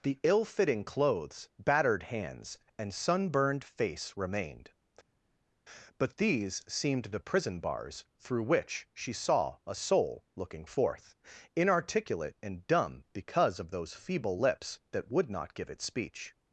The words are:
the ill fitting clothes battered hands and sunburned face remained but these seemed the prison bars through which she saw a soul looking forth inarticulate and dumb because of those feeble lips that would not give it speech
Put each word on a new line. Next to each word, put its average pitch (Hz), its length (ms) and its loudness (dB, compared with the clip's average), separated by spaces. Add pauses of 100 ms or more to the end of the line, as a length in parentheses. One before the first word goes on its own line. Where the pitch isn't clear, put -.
the 139 200 0
ill 202 220 6
fitting 139 380 2
clothes 107 640 0 (120)
battered 135 460 4
hands 73 520 -8 (220)
and 101 160 -4
sunburned 143 720 2
face - 500 -4
remained 92 560 -4 (1300)
but - 180 2
these 123 540 2
seemed 135 340 0
the 101 160 -6
prison 101 400 -2
bars 67 460 -6 (120)
through 120 260 -2
which - 500 0
she - 180 -8
saw 101 540 0
a - 100 -6
soul 90 480 0 (140)
looking 85 260 -8
forth - 520 -2 (380)
inarticulate 170 880 0
and 92 240 -8
dumb 82 460 2
because 107 480 2
of 87 120 -8
those 85 200 -4
feeble 107 500 -2
lips - 400 2 (120)
that 107 200 -4
would 143 200 0
not 85 260 -6
give 87 140 -6
it - 120 -10
speech - 520 -6 (200)